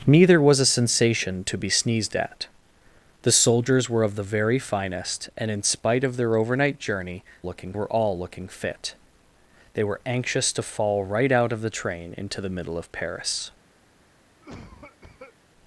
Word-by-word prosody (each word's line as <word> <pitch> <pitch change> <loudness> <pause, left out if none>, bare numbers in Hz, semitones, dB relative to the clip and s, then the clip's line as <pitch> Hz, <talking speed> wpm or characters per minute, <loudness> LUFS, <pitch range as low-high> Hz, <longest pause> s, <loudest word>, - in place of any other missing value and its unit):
Neither 170 +4 +9
was 145 -1 +6
a 135 - +3
sensation 115 -6 +3
to - - -3
be 100 - -6
sneezed 110 0 +1
at. - - -5 0.8
The - - +3
soldiers 120 +1 +5
were 115 -1 +1
of 105 -2 -2
the 105 - -5
very 110 +4 0
finest, 95 -7 -5
and 110 - -4
in 105 -1 -5
spite 115 +5 +1
of 130 -2 -2
their 115 -3 0
overnight 130 +6 +1
journey 95 -6 -6 0.2
looking 90 +1 -11
were 105 +1 -6
all 110 -4 -1
looking 90 +1 -11
fit. - - -8 0.8
They - - -1
were 100 -1 -4
anxious 125 +1 0
to - - -4
fall 105 -2 -2
right 115 +8 0
out 120 -1 +3
of 115 -2 -5
the 110 - -3
train 85 -4 -7
into 100 +1 -8
the 100 0 -7
middle 85 -3 -8
of 85 - -11
Paris. - - -5
110 Hz, 160 wpm, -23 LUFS, 95-125 Hz, 0.8 s, Neither